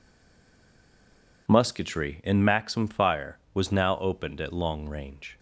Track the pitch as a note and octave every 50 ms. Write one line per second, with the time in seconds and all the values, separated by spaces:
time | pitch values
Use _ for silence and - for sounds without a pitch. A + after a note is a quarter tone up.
0 | _ _ _ _ _ - _ - _ _ _ _ _ _ _ - _ _ - _
1 | - - - - - - - _ _ - G#2+ A2+ B2 - - - F2 - - E2+
2 | D2+ C#2+ D2 D#2+ - F#2+ G2 G2+ G2+ G#2 G2+ A2 G#2+ - - A#2 A2 G#2 - -
3 | G2+ F2+ E2 D2 C#2 C#2 - _ _ _ _ F#2+ F#2+ - G2+ F#2+ F#2 F#2 F#2+ -
4 | F#2+ F#2+ F#2 - - D2+ C#2+ - D#2+ - E2+ F2 F2 D#2+ D#2 D2+ D2 D2 D2+ D2
5 | C#2 C#2 C#2 C#2+ - - - _